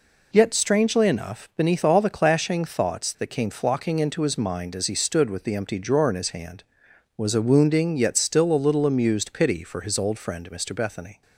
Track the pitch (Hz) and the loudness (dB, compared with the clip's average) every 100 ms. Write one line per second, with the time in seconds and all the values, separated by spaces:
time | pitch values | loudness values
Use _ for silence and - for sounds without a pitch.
0 | _ _ _ 202 226 - - 208 226 233 | _ _ _ 4 4 2 0 2 2 4
1 | 208 117 92 113 - - 160 175 156 175 | 2 2 -4 -12 -10 -2 0 2 4 4
2 | 214 - 156 160 - 175 165 - 90 82 | 4 2 2 2 0 -4 -4 -2 -2 -2
3 | - - 107 - 110 - 127 135 - 160 | -8 -8 -8 -4 -4 -2 -2 -2 -2 -2
4 | 151 165 151 139 101 90 87 92 92 98 | -2 -2 -4 -2 -4 -4 -6 -6 -6 -4
5 | - 165 123 95 - 101 98 101 104 143 | -2 0 0 -2 -6 -6 -4 -6 0 0
6 | 147 90 87 87 82 92 _ _ _ _ | 2 -2 -6 -8 -14 -16 _ _ _ _
7 | _ - 107 110 117 143 151 156 165 156 | _ -6 -2 0 4 6 6 2 0 0
8 | 110 - - 156 170 151 143 147 147 131 | 0 0 0 2 2 2 2 2 2 2
9 | 117 107 - - 156 85 - - 95 101 | 2 2 -4 0 0 0 -6 -10 -4 -2
10 | 101 107 - 87 87 87 - 98 110 - | -2 -4 -8 -8 -10 -10 -8 -6 -6 -8
11 | 87 - _ | -16 -18 _